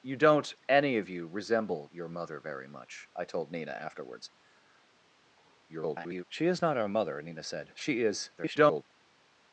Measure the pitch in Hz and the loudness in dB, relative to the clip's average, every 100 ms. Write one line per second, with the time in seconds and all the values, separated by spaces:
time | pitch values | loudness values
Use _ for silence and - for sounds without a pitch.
0 | 127 131 151 151 - - - 139 143 117 | -8 6 6 6 2 -10 6 6 6 0
1 | 92 90 82 95 95 113 104 82 73 85 | 0 -6 -6 -8 2 2 2 -4 -6 -10
2 | 85 85 82 76 76 67 69 67 62 - | -8 -6 -8 -8 -8 -10 -12 -16 -16 -16
3 | - - 87 90 73 85 73 64 78 - | -12 -8 -6 -4 -4 -6 -6 -8 -8 -10
4 | 64 60 - _ _ _ _ _ _ _ | -12 -14 -16 _ _ _ _ _ _ _
5 | _ _ _ _ _ _ _ 80 78 76 | _ _ _ _ _ _ _ -6 -4 -4
6 | 85 90 90 - 165 180 170 135 104 107 | -6 -8 -8 -2 0 2 0 0 0 0
7 | 87 71 78 80 - 80 71 - - 120 | 0 -4 -8 -10 -8 -8 -10 -8 -4 2
8 | 113 95 - - 160 143 147 73 - _ | 2 0 -8 -8 -4 6 6 6 -6 _
9 | _ _ _ _ _ | _ _ _ _ _